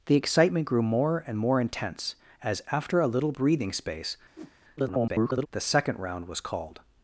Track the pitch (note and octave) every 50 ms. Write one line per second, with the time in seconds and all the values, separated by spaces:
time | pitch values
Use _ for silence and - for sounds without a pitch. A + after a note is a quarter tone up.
0 | _ - C#3+ C#3+ C#3 - - E3 E3 F#3 F3 E3 D3+ - C3 A#2 A2+ A2 A2+ A#2+
1 | C#3 D#3 E3 E3 - - A2 G#2+ A2 A#2+ C3 C3 B2 A2+ - - A#2+ F#2+ D#2 -
2 | - - - _ _ - - _ - G#2+ G#2 - - - - D3 D3 - F3+ F3
3 | D#3+ B2+ A2+ B2+ C#3+ D3+ C#3 - C3 C#3+ E3 D3 A2 G2 - - - F2+ D#2+ D#2+
4 | D#2 - - _ - - _ - - - _ _ _ - _ - C3+ - - B2+
5 | A#2 A2+ G#2+ G#2+ A2+ - C3 A#2+ C#3 - - G#2 - - - D3 - - A2 -
6 | F#2 F2+ F2+ F2+ F2 F2+ E2 - - - - F2 D#2+ D#2 - - _ _ _ _